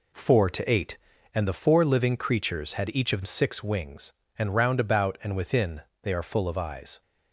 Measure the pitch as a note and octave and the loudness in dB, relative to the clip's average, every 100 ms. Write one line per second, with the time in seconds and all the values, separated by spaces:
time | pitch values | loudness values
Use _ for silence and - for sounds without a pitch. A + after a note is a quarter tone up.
0 | _ - - A#2+ F#2+ - - A2 - - | _ -8 4 6 4 0 0 0 0 -12
1 | _ _ _ A2 G2 F#2 - D#3+ D#3+ B2+ | _ _ _ -2 -2 0 4 4 4 2
2 | B2 B2 - A2+ - E2 D2+ - G2+ C3 | 2 -2 0 0 0 -4 -4 -4 -2 -2
3 | B2 G2 F#2 - - - G#2 G#2 D2 C#2+ | -2 -2 0 0 0 -2 -4 -4 -4 -10
4 | - _ _ - G#2 G#2 A#2+ B2+ G#2+ G#2+ | -10 _ _ -4 0 2 2 2 2 2
5 | G2 - G#2 F#2+ F2 C3 F#2 D#2 - _ | 0 -4 -6 -4 0 0 0 -6 -14 _
6 | G#2 F2 - A2 F2+ F2 D#2+ C2+ - - | -4 -4 -2 -2 -2 -4 -6 -8 -10 -12
7 | _ _ _ | _ _ _